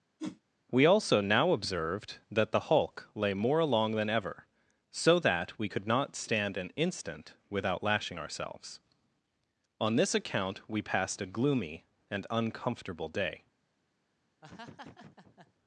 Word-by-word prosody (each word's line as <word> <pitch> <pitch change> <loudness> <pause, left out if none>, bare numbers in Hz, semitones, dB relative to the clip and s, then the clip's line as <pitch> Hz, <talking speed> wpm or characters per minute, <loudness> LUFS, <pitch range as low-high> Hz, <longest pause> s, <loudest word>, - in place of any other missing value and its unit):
We 130 +5 +7
also 200 - +6
now 105 +1 +4
observed - - -3
that - - +1
the - - 0
hulk - - +2
lay 105 -2 0
more 120 +11 +2
along 110 -9 +2
than 105 -1 0
ever, 110 -3 -2 0.5
so 165 +2 +5
that - - +1
we 105 -3 -4
could 100 - -6
not 120 +6 0
stand 100 -3 -1
an 90 - -6
instant 170 +5 -4 0.2
without 95 -3 -2
lashing 105 -4 0
ourselves. 80 - -9 1.0
On 110 +1 +1
this 200 - +3
account 100 - -2
we 105 -1 -2
passed 95 0 -2
a 100 - -4
gloomy 110 - -1 0.2
and 100 -2 -5
uncomfortable 115 +1 -4
day. - - -4
110 Hz, 125 wpm, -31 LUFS, 100-130 Hz, 1.0 s, We